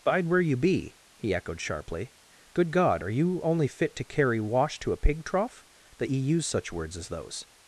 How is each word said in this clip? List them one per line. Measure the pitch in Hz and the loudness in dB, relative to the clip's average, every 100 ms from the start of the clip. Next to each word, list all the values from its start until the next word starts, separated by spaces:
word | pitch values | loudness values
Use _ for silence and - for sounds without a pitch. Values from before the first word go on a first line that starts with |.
"'Bide | - 170 170 | 2 2 2
where | 185 | 2
you | 170 127 | 4 2
be,'" | 175 143 - - _ | 2 2 -2 -16 _
he | - 113 | -6 -2
echoed | 87 - 85 | -2 -2 -8
sharply, | - 78 - 82 113 - _ - - | -6 -6 -6 -8 -8 -14 _ -20 -6
"Good | - 175 | 0 2
God, | 170 170 85 | 4 4 2
are | 85 | 0
you | 117 170 180 | 0 0 0
only | 156 165 139 | 0 2 0
fit | - 160 | 0 -4
to | - | -2
carry | - - 135 113 | -4 2 2 2
wash | 107 123 147 - | 2 2 0 -2
to | 120 | -4
a | 87 | 2
pig | - 151 | 2 2
trough, | - 190 226 - - - - - | -2 -2 -2 -8 -20 -20 -20 -8
that | 120 | -2
ye | 135 | 0
use | 135 165 147 | 2 0 0
such | 98 - | -4 -4
words | 85 80 87 | -8 -6 -8
as | 85 | -8
those?" | 82 - - - - | -10 -10 -14 -14 -20